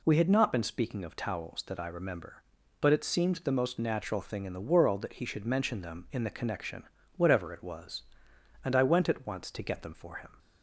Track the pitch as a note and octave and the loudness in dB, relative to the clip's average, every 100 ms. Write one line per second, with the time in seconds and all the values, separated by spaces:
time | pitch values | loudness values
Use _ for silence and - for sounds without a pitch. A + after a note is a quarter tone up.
0 | - D3+ E3+ G#3 A3 B2 A2 - A2 G#2 | 6 4 6 6 4 2 -2 -2 -2 -2
1 | F2 - - F2+ E2 - - F2 E2+ E2+ | -8 -6 -4 -4 -6 -12 -8 -8 -6 -6
2 | F#2+ F2 - - _ _ _ _ D3 D3 | -6 -8 -10 -20 _ _ _ _ 4 4
3 | - - F3 F3+ - C3 B2 - A#2 G#2+ | 2 0 0 0 0 0 -2 -2 -2 -2
4 | - G#2 - G#2 G2 F2+ A2 F3 C3 G2 | -2 -4 -4 -8 -6 -8 2 4 4 2
5 | G#2+ - A#2 G#2+ G#2+ C3 C3 G#2+ E2+ E2+ | -4 -6 -8 -6 -2 -2 -2 -6 -6 -10
6 | - B2+ A2+ - A#2+ G#2 - F#2+ - _ | -8 -4 -4 -2 -4 -4 -8 -12 -16 _
7 | _ - E3+ B2 E2+ E2+ F2+ E2 E2+ - | _ 2 6 6 4 -10 -10 -10 -10 -14
8 | - - - - _ - C3+ B2+ C3+ F3 | -14 -20 -20 -20 _ -8 0 2 6 4
9 | F3 - A#2 F#2 - - - F2+ E2+ D#2+ | 4 0 -4 -8 -8 -8 -6 -6 -8 -12
10 | E2+ - - - _ _ | -14 -14 -16 -20 _ _